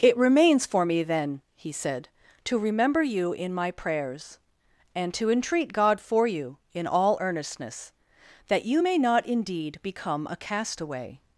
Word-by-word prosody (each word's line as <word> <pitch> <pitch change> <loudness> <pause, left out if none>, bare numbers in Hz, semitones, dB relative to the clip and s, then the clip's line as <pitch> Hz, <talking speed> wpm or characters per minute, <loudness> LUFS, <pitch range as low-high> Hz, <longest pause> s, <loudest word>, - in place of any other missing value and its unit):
"It 245 -1 +7
remains 270 +3 +7
for 190 -3 +2
me, 170 -1 +1
then," 150 -4 -3
he 160 - -11
said, 140 -4 -5 0.4
"to 245 - +1
remember 230 +9 +2
you 190 - -1
in 180 +2 -6
my 175 -1 -2
prayers, 150 -5 -6 0.6
and 175 0 -3
to 220 +3 -1
entreat 265 +7 +1
God 210 -1 +4
for 225 0 +2
you, 145 - -5 0.2
in 170 -1 -5
all 195 +4 +3
earnestness, 170 -5 -6 0.6
that - - +1
you 280 +8 +2
may 360 0 +3
not 235 -3 +3
indeed 180 -10 -4
become 155 -6 -5
a 175 - -8
castaway. 160 - -6
185 Hz, 160 wpm, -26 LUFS, 160-235 Hz, 0.6 s, It